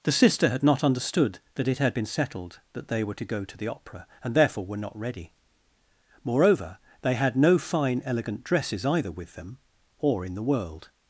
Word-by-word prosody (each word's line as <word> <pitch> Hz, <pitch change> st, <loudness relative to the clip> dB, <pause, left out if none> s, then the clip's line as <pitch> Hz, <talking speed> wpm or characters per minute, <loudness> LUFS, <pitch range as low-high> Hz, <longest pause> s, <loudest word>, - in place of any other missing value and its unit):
The -, -, +1 dB
sister 240 Hz, -, +6 dB
had 130 Hz, +3 st, -4 dB
not 145 Hz, 0 st, +4 dB
understood 130 Hz, -, +1 dB, 0.2 s
that 135 Hz, -2 st, -3 dB
it 130 Hz, +1 st, 0 dB
had 135 Hz, -3 st, +2 dB
been 115 Hz, -4 st, -3 dB
settled 95 Hz, -, -5 dB
that -, -, -11 dB
they 110 Hz, -1 st, -2 dB
were 105 Hz, -1 st, -5 dB
to -, -, -8 dB
go 105 Hz, -3 st, -5 dB
to 95 Hz, -, -13 dB
the -, -, -6 dB
Opera, -, -, -11 dB, 0.2 s
and 120 Hz, -, -5 dB
therefore 135 Hz, -10 st, +4 dB
were 105 Hz, +2 st, -8 dB
not 105 Hz, +1 st, -8 dB
ready. 105 Hz, -7 st, -9 dB, 0.9 s
Moreover, 165 Hz, +10 st, +3 dB, 0.2 s
they 130 Hz, -2 st, +1 dB
had 130 Hz, +1 st, 0 dB
no 165 Hz, +7 st, +7 dB
fine 135 Hz, -8 st, -1 dB
elegant 115 Hz, -4 st, -4 dB
dresses 160 Hz, -6 st, -1 dB
either 155 Hz, +1 st, 0 dB
with 90 Hz, -2 st, -13 dB
them, 95 Hz, +9 st, -14 dB, 0.4 s
or 130 Hz, -12 st, 0 dB
in 90 Hz, 0 st, -9 dB
the 105 Hz, -, -7 dB
world. 110 Hz, -, -3 dB
125 Hz, 200 wpm, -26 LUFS, 105-145 Hz, 0.9 s, no